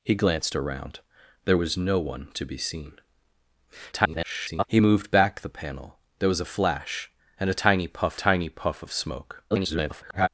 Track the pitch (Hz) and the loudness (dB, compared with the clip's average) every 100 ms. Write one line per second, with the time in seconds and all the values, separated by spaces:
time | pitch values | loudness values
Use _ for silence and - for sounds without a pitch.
0 | - 101 101 80 - 78 69 67 71 - | 0 2 2 2 -2 -2 -4 -6 -10 -14
1 | _ _ - _ - 90 85 90 92 95 | _ _ -20 _ 2 2 2 -2 0 0
2 | 73 65 71 - 67 67 - 82 73 - | -2 -8 -10 -10 -8 -6 -8 -8 -12 -18
3 | _ _ _ _ _ _ _ - - - | _ _ _ _ _ _ _ -20 -14 0
4 | 90 - - - - 82 - 110 104 104 | 0 0 -6 -8 -8 -4 4 6 6 6
5 | 104 98 101 - - - 76 67 65 _ | 4 4 4 0 -12 -10 -10 -10 -12 _
6 | _ _ 95 85 85 - 90 71 - - | _ _ 0 2 -2 0 0 0 -6 -10
7 | - _ _ _ 98 90 107 98 85 - | -12 _ _ _ -2 4 4 4 0 -2
8 | 90 - 101 90 82 - 85 - - - | -4 0 2 2 0 -4 -6 -6 -8 -6
9 | - 65 - - _ 98 92 80 76 - | -6 -8 -12 -20 _ -2 0 -2 -4 -6
10 | - - - | -12 -2 0